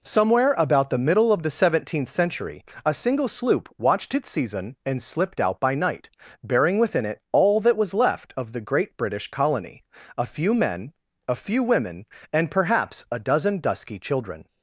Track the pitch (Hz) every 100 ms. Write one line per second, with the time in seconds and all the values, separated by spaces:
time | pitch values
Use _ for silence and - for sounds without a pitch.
0 | - 214 214 233 262 247 151 143 135 127
1 | 131 196 233 202 156 - 180 156 - 156
2 | 127 - 175 - 85 76 - - 156 151
3 | 240 277 262 - 247 143 - - 120 196
4 | - 277 - 170 117 95 95 135 135 131
5 | - - 185 - 95 95 131 139 185 -
6 | - _ - - 104 123 156 202 226 147
7 | 107 - _ 135 196 208 214 214 196 196
8 | 233 92 - - 113 120 104 143 202 -
9 | 110 101 - - 147 127 90 - _ -
10 | - - 123 - 175 240 139 90 120 _
11 | _ _ - - - 233 240 208 101 85
12 | - - - 156 165 190 170 214 - -
13 | - 120 107 151 180 196 131 95 - 101
14 | - 135 104 80 - _